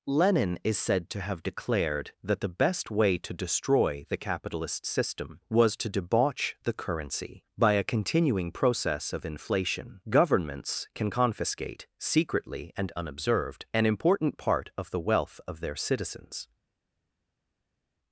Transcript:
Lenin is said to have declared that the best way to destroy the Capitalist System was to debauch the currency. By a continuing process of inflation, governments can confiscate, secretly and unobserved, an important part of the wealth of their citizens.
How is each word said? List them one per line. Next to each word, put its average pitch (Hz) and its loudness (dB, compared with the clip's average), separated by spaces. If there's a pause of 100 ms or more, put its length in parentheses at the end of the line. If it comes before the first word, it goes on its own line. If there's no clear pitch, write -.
Lenin 139 4
is 110 0
said 92 0
to 101 -4
have 90 -4
declared 85 -2 (100)
that 101 0
the 101 -2
best 143 0
way 101 4
to - -8
destroy 87 0
the 92 0
Capitalist 82 -4
System - -4
was 113 6
to - -4
debauch 113 0
the 117 0
currency. - -6 (140)
By 107 6
a 101 4
continuing 107 2
process 87 0
of 82 -6
inflation, 95 -2
governments 101 0
can 104 0
confiscate, 98 -2 (100)
secretly - -2
and 98 -2
unobserved, 80 -2
an 113 2
important 156 2
part - 0
of 92 -8
the 90 -2
wealth 87 0
of 82 -8
their 73 -4
citizens. - -6 (1600)